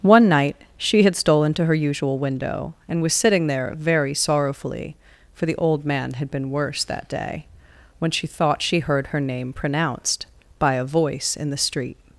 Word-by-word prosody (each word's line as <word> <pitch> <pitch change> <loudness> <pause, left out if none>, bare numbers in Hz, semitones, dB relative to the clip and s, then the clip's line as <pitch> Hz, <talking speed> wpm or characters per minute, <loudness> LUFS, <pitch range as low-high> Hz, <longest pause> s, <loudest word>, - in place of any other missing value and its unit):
One 220 +3 +9
night, 145 -4 +2 0.2
she 215 -1 +5
had 200 -3 +5
stolen 155 -3 +4
to 170 +2 0
her 160 -1 +3
usual 145 -3 -1
window, 135 +3 -4 0.2
and 165 0 -1
was 165 -1 +1
sitting 195 -7 +4
there 135 -1 -2
very 155 -3 +1
sorrowfully 145 -2 -1 0.4
for - - -3
the 160 - -1
old 155 -4 0
man 140 -3 -2
had 140 +1 -7
been 135 -1 -5
worse 145 0 -1
that - - -8
day - - -7 0.5
when 165 - 0
she 165 0 -1
thought 155 -1 0
she 175 - +2
heard 140 -4 -1
her 150 - -3
name 130 -2 -5
pronounced 150 +3 -1 0.3
by 140 -3 +3
a 125 0 -2
voice 140 -2 0
in 150 0 -5
the 140 - -5
street. - - -2
150 Hz, 185 wpm, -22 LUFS, 140-165 Hz, 0.5 s, One